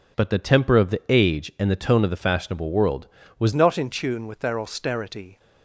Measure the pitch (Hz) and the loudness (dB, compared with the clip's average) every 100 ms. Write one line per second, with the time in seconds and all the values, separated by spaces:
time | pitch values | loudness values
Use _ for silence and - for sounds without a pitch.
0 | _ - 104 101 - 135 131 120 95 104 | _ -4 -2 -2 2 2 4 4 4 -2
1 | - 131 95 78 73 - 101 95 - 120 | 2 4 4 0 -8 -4 -2 0 2 2
2 | 101 87 95 90 - 82 80 92 101 67 | 2 0 -2 -2 -4 -8 -2 0 0 -2
3 | - _ - _ 113 139 165 170 131 - | -10 _ -20 _ -2 2 2 2 -8 -6
4 | 143 120 110 107 123 117 107 - 135 120 | -6 -6 -10 -8 -6 -4 -8 -8 -6 -6
5 | 101 107 92 95 _ _ | -8 -14 -16 -20 _ _